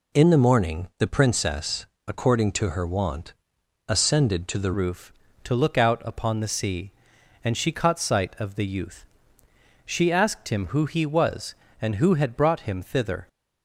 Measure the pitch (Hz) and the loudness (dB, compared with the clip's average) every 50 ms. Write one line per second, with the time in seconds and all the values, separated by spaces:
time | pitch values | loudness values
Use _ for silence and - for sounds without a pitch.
0 | _ _ _ 143 151 175 170 143 120 123 127 120 90 82 80 82 92 - _ _ | _ _ _ 6 6 8 8 6 6 6 6 4 2 0 -4 -6 -8 -10 _ _
1 | 110 101 - - 139 123 104 - - 87 73 78 - - - - - _ _ _ | -4 -2 2 2 2 2 2 0 -2 -4 -4 -4 -6 -6 -8 -8 -10 _ _ _
2 | _ - - - - 131 123 113 110 101 98 - 110 92 76 95 87 85 90 98 | _ -10 -10 -2 0 2 2 2 2 0 0 -2 -2 -2 -2 -4 -4 -2 -2 -2
3 | 101 85 69 78 82 - - _ _ _ _ _ _ _ _ _ _ - 110 - | -2 -4 -4 -8 -12 -14 -20 _ _ _ _ _ _ _ _ _ _ -2 -2 0
4 | - - 151 151 143 117 98 85 87 - - 101 98 95 90 98 92 90 90 - | 2 2 2 2 2 2 0 -2 -4 -4 -6 -2 -2 -2 0 0 -2 -2 -4 -8
5 | - - - _ _ _ _ _ _ - 127 120 147 156 - 131 117 117 117 - | -16 -20 -20 _ _ _ _ _ _ -4 0 0 0 0 2 2 2 2 2 0
6 | - 113 - - - 113 110 110 110 107 - - - 101 92 87 92 101 _ _ | -6 -12 -10 -4 -4 -2 -2 -2 -4 -4 -6 -4 -4 -4 -4 -6 -8 -12 _ _
7 | _ _ _ _ _ _ _ _ - 117 117 - - 170 156 - - 170 170 - | _ _ _ _ _ _ _ _ -4 -4 -2 -2 -2 -4 -4 0 0 0 0 0
8 | - - 123 101 95 - - - 110 98 101 - 104 95 95 95 85 87 - - | -2 0 0 0 0 -2 -4 -8 -8 -6 -4 -6 -4 -4 -4 -6 -6 -8 -12 -20
9 | - _ _ _ _ _ _ _ _ _ _ _ _ _ _ _ _ - - - | -20 _ _ _ _ _ _ _ _ _ _ _ _ _ _ _ _ -10 -2 0
10 | 175 175 165 180 208 214 - - _ - 120 101 95 80 - 147 156 139 - 165 | 0 2 4 2 2 0 -2 -8 _ -4 -4 -2 -2 -2 0 -2 -2 0 0 -2
11 | 160 143 147 165 151 117 - - - - - _ _ _ _ - 110 110 107 98 | -2 0 2 2 0 0 -2 -6 -14 -14 -16 _ _ _ _ -6 -4 -2 0 2
12 | 143 196 185 143 151 127 117 - 147 160 170 - - 113 95 92 87 - - 139 | 2 2 4 2 0 -2 0 0 0 0 0 -2 -4 -6 -6 -6 -8 -4 -2 -2
13 | 113 101 90 - 92 _ _ _ _ _ _ _ | -2 -2 -6 -8 -8 _ _ _ _ _ _ _